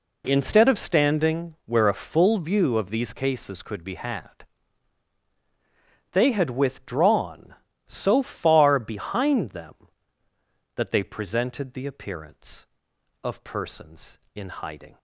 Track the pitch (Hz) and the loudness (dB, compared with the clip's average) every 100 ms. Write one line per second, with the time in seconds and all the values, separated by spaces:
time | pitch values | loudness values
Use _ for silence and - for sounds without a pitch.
0 | _ _ - 139 - 208 233 226 - 160 | _ _ 0 0 4 6 6 2 0 2
1 | 147 151 160 165 170 - - 117 107 - | 2 2 0 -2 -8 -14 0 4 4 2
2 | - 160 185 220 156 208 156 110 92 113 | -2 2 4 2 0 0 2 0 -2 -4
3 | 117 - 135 131 - 92 - 101 87 90 | -4 -4 -4 -4 -10 -12 -8 -10 -8 -10
4 | 120 101 - _ - _ _ _ _ _ | -8 -8 -12 _ -20 _ _ _ _ _
5 | _ _ _ _ _ _ _ _ _ _ | _ _ _ _ _ _ _ _ _ _
6 | _ 180 269 214 147 123 131 - - 123 | _ 2 2 2 0 2 0 0 -8 2
7 | 185 208 90 78 82 - _ _ _ - | 2 2 -4 -12 -20 -20 _ _ _ -2
8 | 190 254 254 - 165 160 143 139 110 104 | 2 2 0 0 4 6 6 4 -2 -10
9 | - 208 294 269 123 90 80 - _ _ | -4 -2 2 0 -2 -8 -14 -20 _ _
10 | _ _ _ _ _ _ _ - 113 104 | _ _ _ _ _ _ _ -6 0 0
11 | 98 - 98 117 123 - 135 127 139 - | -2 -8 -4 -2 -4 -6 -10 -8 -10 -10
12 | - 85 78 - - - _ _ _ _ | -10 -10 -10 -18 -16 -16 _ _ _ _
13 | _ _ 123 - - 104 90 - 78 82 | _ _ -8 -8 -8 -6 -6 -10 -16 -16
14 | - - _ 104 95 - 82 76 71 - | -18 -20 _ -12 -10 -8 -10 -10 -18 -20